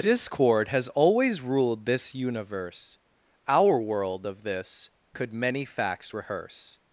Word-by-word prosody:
Discord 135 - +4
has 130 -2 +1
always 210 - +4
ruled 125 -4 0
this 125 +2 +3
universe; 105 -8 -7 0.5
Our 200 - +6
world 100 -4 -4
of 100 0 -8
this 95 -3 -4 0.2
could 125 -3 -6
many 125 +4 -2
facts 130 - -4
rehearse. - - -8
125 Hz, 120 wpm, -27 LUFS, 105-135 Hz, 0.5 s, Our